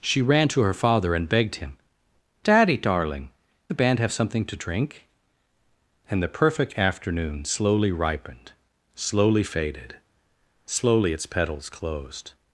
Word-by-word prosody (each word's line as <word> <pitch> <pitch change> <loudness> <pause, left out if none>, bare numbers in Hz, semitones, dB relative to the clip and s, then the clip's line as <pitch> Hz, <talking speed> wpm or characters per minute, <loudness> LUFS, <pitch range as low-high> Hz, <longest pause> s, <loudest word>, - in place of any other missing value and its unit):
She 135 - +1
ran 145 +4 +5
to 135 - +2
her 95 -5 +2
father 110 -4 +2
and 85 -1 -2
begged 115 -2 +2
him. 70 +1 -12 0.7
"Daddy 220 +2 +6
darling, 80 -9 -2 0.4
the - - -5
band 125 -1 +3
have 115 - 0
something 110 -1 -1
to - - -9
drink?" - - -5 1.0
And 95 -3 -1
the 85 - -2
perfect 155 -7 0
afternoon 85 -6 -2
slowly 105 +5 +1
ripened, 80 -8 -5 0.4
slowly 105 +1 +2
faded, 75 -6 -6 0.7
slowly 115 -7 +2
its 80 0 -5
petals 80 -4 -4
closed. 75 -5 -10
95 Hz, 135 wpm, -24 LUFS, 80-115 Hz, 1.0 s, Daddy